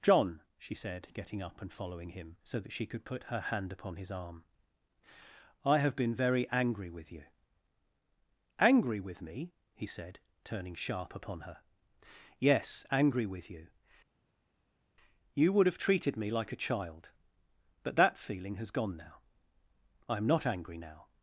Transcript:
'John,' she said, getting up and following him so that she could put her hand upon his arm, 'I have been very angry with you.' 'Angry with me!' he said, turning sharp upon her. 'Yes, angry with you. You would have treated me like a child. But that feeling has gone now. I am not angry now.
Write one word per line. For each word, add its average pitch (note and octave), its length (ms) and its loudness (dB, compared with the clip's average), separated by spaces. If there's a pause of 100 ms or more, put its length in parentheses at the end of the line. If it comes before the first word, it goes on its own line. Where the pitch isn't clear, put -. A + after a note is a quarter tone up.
'John,' A2 400 6 (160)
she - 160 -10
said, F2+ 400 -8
getting G#2 280 -8
up F2 200 -10
and F#2+ 100 -8
following F2 400 -8
him E2+ 320 -12
so - 160 -4
that G2+ 120 -10
she - 140 -4
could A2+ 200 -10
put B2+ 200 -8
her A#2 140 -4
hand G2 320 -4
upon F#2 260 -8
his F#2+ 140 -10
arm, F2 320 -10 (1200)
'I C#3+ 140 6
have C#3+ 180 2
been A#2 200 0
very B2+ 340 2
angry A#2+ 400 0
with E2 220 -12
you.' D#2 140 -14 (1300)
'Angry F3+ 420 6
with F#2 220 -8
me!' A2+ 300 -8 (240)
he A2 100 -4
said, F2+ 340 -12 (240)
turning F2+ 320 -6
sharp F#2 380 -6
upon E2+ 280 -8
her. - 200 -12 (800)
'Yes, - 520 4
angry C3 360 4
with F#2 240 -8
you. E2 160 -14 (1700)
You D#3+ 180 6
would G3 140 6
have F3+ 120 2
treated - 380 2
me G#2+ 140 -2
like A2+ 220 -2
a - 140 -6
child. E2+ 440 -4 (720)
But - 140 -2
that F3+ 220 6
feeling F#2+ 380 -6
has G#2+ 140 -6
gone G#2 260 -2
now. D#2+ 220 -18 (880)
I A2+ 80 0
am G#2 100 -2
not D3 200 4
angry F2+ 320 -2
now. D#2 300 -14 (160)